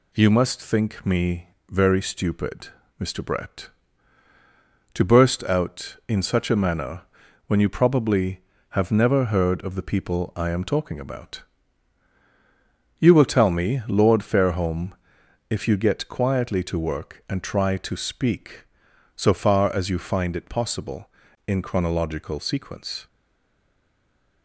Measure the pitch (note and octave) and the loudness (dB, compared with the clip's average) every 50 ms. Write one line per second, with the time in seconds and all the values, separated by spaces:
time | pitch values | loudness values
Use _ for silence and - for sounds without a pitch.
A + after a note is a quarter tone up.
0 | _ _ _ - G#2+ G#2+ G#2+ A#2 C3 - - - - - - A2 G#2+ G#2+ - - | _ _ _ 4 4 6 6 4 2 0 -2 -10 -6 -2 0 0 0 -2 -6 -6
1 | - G2 F#2 F2 F2 F2 F2 F2 - _ _ _ _ _ F#2 F#2 F#2+ F#2+ F#2+ F#2+ | -2 -2 0 0 0 -2 -2 -4 -10 _ _ _ _ _ 0 2 4 4 2 2
2 | F#2 - - - F#2+ F2 D#2 - D2+ - - - - - - _ _ _ _ _ | -2 -6 -6 -4 -4 -4 -4 -4 -8 -8 -8 -12 -20 -20 -20 _ _ _ _ _
3 | F#2 - - - D2 - D#2 - - - _ - - - _ _ _ _ _ _ | -8 -8 -8 -10 -6 -4 -6 -6 -6 -10 _ -20 -20 -20 _ _ _ _ _ _
4 | _ _ _ _ _ _ _ _ _ _ _ _ _ _ _ _ _ _ _ - | _ _ _ _ _ _ _ _ _ _ _ _ _ _ _ _ _ _ _ -2
5 | G#2 F2 A#2 B2 C3 B2 - - - - F#2 F2+ F2 - _ - - - - - | 2 6 8 6 8 6 2 -4 -4 0 0 0 0 -2 _ -14 -16 -16 -18 -18
6 | _ - A2+ G2 F2+ - - A#2 - - A#2+ G#2 G2 F2+ E2 D#2+ C2+ B1+ D#2+ F2+ | _ -2 -2 -2 0 0 -2 -2 0 0 0 2 2 0 -2 -4 -6 -8 -10 -14
7 | - _ _ _ - _ _ _ _ _ A2 G2+ G#2 G2 - - B2 B2 C3+ B2+ | -16 _ _ _ -20 _ _ _ _ _ 2 2 2 2 2 2 0 2 2 0
8 | A2+ A2 G#2 F#2+ F#2 F#2 F#2 - _ _ _ _ _ _ - G2 F#2 - G#2+ G#2+ | 0 2 0 0 0 -2 -6 -8 _ _ _ _ _ _ -2 -2 0 2 2 2
9 | A#2 B2 C#3 C#3 B2+ G#2+ G#2+ G2 F#2 F2+ F#2 E2+ - F#2+ F2+ F#2+ - - - F#2+ | 4 4 2 2 0 2 2 2 2 2 0 -2 -4 -6 -6 -6 -4 -2 -2 -2
10 | - - F2 F2 F2 - _ - E2+ E2+ E2+ F2 F#2 - C#3+ D3+ D3 - D#2+ D2 | -2 -2 -4 -4 -4 -4 _ -6 -4 -2 -2 -4 -4 -2 -2 -4 -2 -4 -10 -10
11 | C#2 C#2 B1+ - - _ - - - _ _ _ _ _ _ _ _ _ _ _ | -10 -12 -12 -12 -12 _ -18 -18 -18 _ _ _ _ _ _ _ _ _ _ _
12 | _ _ _ _ _ _ _ _ _ _ _ _ _ _ _ _ _ _ _ _ | _ _ _ _ _ _ _ _ _ _ _ _ _ _ _ _ _ _ _ _
13 | D#3+ E3 F3+ D#3 C#3+ - - C3 A2+ F#2+ E2+ E2+ F2 G2 C3 C3 G#2 A#2 G2 G2+ | 6 8 8 8 6 6 4 4 4 4 2 0 0 -2 -2 -4 -4 -2 2 4
14 | G#2+ A2+ A2+ G#2+ - - - G2+ F#2 F#2 E2+ F2+ E2+ E2 D#2+ E2 F2 F#2+ - _ | 6 6 4 2 0 0 0 2 2 2 0 0 -2 -2 -2 -4 -6 -8 -10 _
15 | _ _ _ _ _ _ _ _ _ _ A2 G2+ - A#2 G#2+ F#2+ G#2+ G#2 - - | _ _ _ _ _ _ _ _ _ _ -8 -4 0 0 0 2 2 0 0 0
16 | - _ - - B2 C3 C3+ B2+ A#2+ - G#2+ F#2 F2+ - - E2+ D#2+ D#2+ C#2+ D2 | -8 _ -4 -2 -2 0 0 -2 -2 -2 -2 -4 -4 -4 -6 -4 -4 -4 -4 -6
17 | - _ - - _ - G2+ F2+ - - - G2+ F#2+ G2 F#2+ F#2 - - - - | -8 _ -20 -20 _ -6 -6 -6 -6 -2 -2 0 0 0 -2 -4 -6 -8 -8 -8
18 | - - - _ - A#2+ - - _ - - - _ _ _ _ _ _ _ _ | -8 -10 -6 _ -2 -2 -2 -2 _ -20 -20 -20 _ _ _ _ _ _ _ _
19 | _ _ _ - - - F#2 - - A2 G2+ G2 G2+ G2 - G2+ F2+ G2 F#2 E2+ | _ _ _ 0 2 2 2 4 2 2 4 4 2 2 0 -2 -2 -2 -4 -4
20 | - - A2 F#2+ F2+ F2 E2+ F2 - _ - A#2+ A#2+ - - - D#2+ D2+ C2+ - | -4 -4 -2 -2 -2 -2 -4 -6 -8 _ -4 -4 -4 -4 -6 -10 -8 -10 -12 -12
21 | - _ _ _ _ _ _ _ _ - G2 F#2+ F2 - - F#2 F2 E2+ E2+ E2 | -14 _ _ _ _ _ _ _ _ -2 -2 -2 -2 -2 -2 -2 0 0 0 -2
22 | E2 D#2 D#2+ D2+ - - D#2 C#2+ - - - C#3 - - - - - - - - | -2 -4 -6 -10 -8 -8 -10 -8 -6 -6 -6 -6 -6 -10 -18 -14 -12 -12 -12 -14
23 | - _ _ _ _ _ _ _ _ _ _ _ _ _ _ _ _ _ _ _ | -16 _ _ _ _ _ _ _ _ _ _ _ _ _ _ _ _ _ _ _
24 | _ _ _ _ _ _ _ _ | _ _ _ _ _ _ _ _